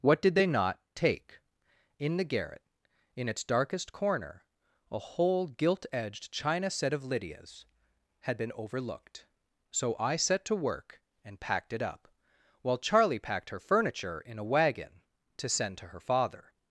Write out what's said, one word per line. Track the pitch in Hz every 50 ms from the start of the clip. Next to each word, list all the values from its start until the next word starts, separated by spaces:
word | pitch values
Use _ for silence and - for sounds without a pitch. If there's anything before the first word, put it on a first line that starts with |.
What | - 135 156 -
did | - 190 170
they | 190 196
not | 185 147 113 92 92 - _ _ _ _
take? | - 170 147 92 - _ - - - _ _ _ _ _ _ _ _ _ _ _ _
In | 143 151 165
the | 180 190
garret, | 147 135 104 82 76 - - _ _ _ _ _ _ _ _ _ _ _
in | 123 123 117
its | 107 - -
darkest | - 120 120 135 - - 180 - - -
corner, | - 196 202 185 127 85 71 78 - _ _ _ _ _ _ _ _ _ _
a | -
whole | 107 - - - - 175 180 185 185 185
gilt | 160 117 - 151 170 185 - - -
edged | - 123 113 104 104 - - -
china | - - - 151 160 180 190 185
set | - - 151 135
of | 147 143 135
Lydia's | 127 131 113 98 82 76 - - - - - - _ _ _ _ _ _ _ _ _ _ _
had | - - 123
been | 107 113 117 -
overlooked; | - 110 107 - 131 127 113 85 - _ - - - - _ _ _ _ _ _ _ _ _
so | - - 131 120 110 -
I | 113 123 156
set | 165 - - 185 196 _
to | - 220
work | 196 151 120 - - - - - - _ _ _ _ _
and | 107 101 -
packed | - - 104 90 - _
it | 117 113 117
up, | 95 76 - _ - _ _ _ _ _ _ _ _ _ _ -
while | 127 127 123
Charlie | - - 196 220 226 190 131 104
packed | - - 104 92 - -
her | - 95
furniture | - - 190 220 226 147 - - - 92 85 78
in | - 120 113 107
a | 107
wagon, | 110 131 151 165 151 113 - 78 67 - 90 _ _ _ _ _ _ _
to | - -
send | 123 - - 113 101 95
to | - - 90
her | - 85
father. | - - 127 131 123 - - 104 - - _ _ _ _